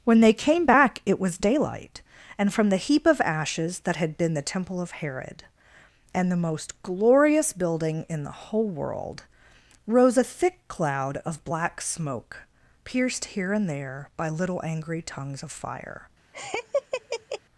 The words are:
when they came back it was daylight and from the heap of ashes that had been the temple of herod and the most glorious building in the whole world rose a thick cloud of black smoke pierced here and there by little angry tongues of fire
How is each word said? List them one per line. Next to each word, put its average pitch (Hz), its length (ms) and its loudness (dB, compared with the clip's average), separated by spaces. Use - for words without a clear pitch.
when 226 180 8
they 220 120 10
came 330 320 2
back 269 400 4
it 190 160 0
was 185 180 -2
daylight 202 640 -2
and 202 160 0
from 214 160 4
the 190 80 2
heap 294 280 2
of 311 140 4
ashes 160 600 -2
that 170 180 -2
had 160 180 -2
been 165 160 0
the 147 100 -2
temple 185 380 -6
of 175 120 -8
herod - 520 -10
and 185 180 0
the 180 60 0
most 160 440 -6
glorious 277 680 4
building 160 560 -2
in 151 160 -6
the - 240 -12
whole 220 200 0
world 139 580 -8
rose 247 320 6
a 247 60 4
thick 359 340 -2
cloud 139 560 -2
of 160 200 -8
black 165 360 -4
smoke - 680 -8
pierced 254 420 -2
here 196 280 -4
and 208 160 0
there 139 460 -8
by 165 120 -2
little 175 360 -2
angry 160 380 -6
tongues 139 420 -10
of 147 80 -14
fire - 580 -12